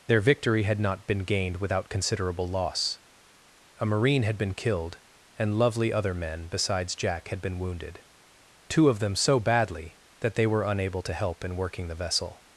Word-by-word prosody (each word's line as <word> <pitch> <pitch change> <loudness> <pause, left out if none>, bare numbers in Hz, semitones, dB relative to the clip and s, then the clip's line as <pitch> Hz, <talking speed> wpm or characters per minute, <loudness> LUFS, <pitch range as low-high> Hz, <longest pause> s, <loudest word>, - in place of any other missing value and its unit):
Their 115 -2 +6
victory 115 -3 +4
had 105 +1 +1
not 95 0 -2
been 105 -2 0
gained 95 -2 -1
without 95 -1 -2
considerable 95 -3 -1
loss: 90 0 -1 0.8
a 115 - 0
marine 125 +6 +3
had 110 -1 -1
been 100 -3 -2
killed, 90 -7 -3 0.4
and 105 -1 0
lovely 115 -1 +3
other 100 -3 0
men, 85 -1 -7
besides 95 0 -1
Jack, 90 -5 -3
had 95 - -7
been 95 -2 -5
wounded, 90 -2 -8 0.7
two 160 -2 +6
of 120 -6 +3
them 105 -3 -1
so 135 +4 +5
badly 110 -8 0 0.2
that - - -1
they 115 - +4
were 110 -1 +2
unable 95 -2 -2
to - - -5
help 90 -5 -4
in 90 0 -6
working 90 -1 -5
the 85 - -8
vessel. - - -2
100 Hz, 180 wpm, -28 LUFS, 90-110 Hz, 0.8 s, Their